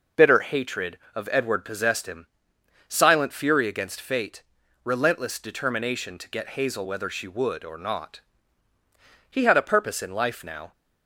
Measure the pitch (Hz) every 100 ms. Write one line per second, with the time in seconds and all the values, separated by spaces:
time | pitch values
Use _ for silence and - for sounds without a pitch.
0 | _ - 151 123 - 143 127 - 90 -
1 | - 110 104 135 117 101 - 104 113 110
2 | - 85 82 _ _ _ _ _ _ -
3 | 160 160 139 - 143 151 110 95 95 -
4 | - 127 101 - _ _ _ _ 120 123
5 | 151 175 120 - 110 - 135 117 120 123
6 | - 90 - 110 - - 135 113 92 98
7 | 95 - 98 101 127 80 82 80 95 98
8 | 76 - _ _ _ _ _ _ _ _
9 | _ _ _ 262 240 156 - 107 110 -
10 | 92 98 120 - 82 78 82 _ _ _